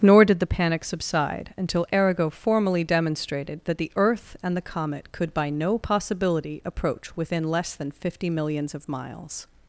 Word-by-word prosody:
Nor 205 +2 +12
did 200 -4 +4
the 185 - +1
panic 165 -3 +1
subside 160 -4 -2
until 175 -2 0
Arago 185 -5 +4
formally 195 -2 +2
demonstrated 155 -3 -1
that 170 -1 -1
the 165 -2 -4
earth 210 +2 +2
and 180 0 -1
the - - -2
comet 155 -4 -6
could 170 -2 -3
by 150 -2 -1
no 165 +9 +1
possibility 185 -8 -1
approach 175 - -4
within 165 -1 -2
less 170 +1 -1
than 145 -2 -7
fifty 175 +3 -5
millions 150 -2 -2
of 150 +1 -11
miles. 135 -3 -8
170 Hz, 165 wpm, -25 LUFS, 155-185 Hz, -, Nor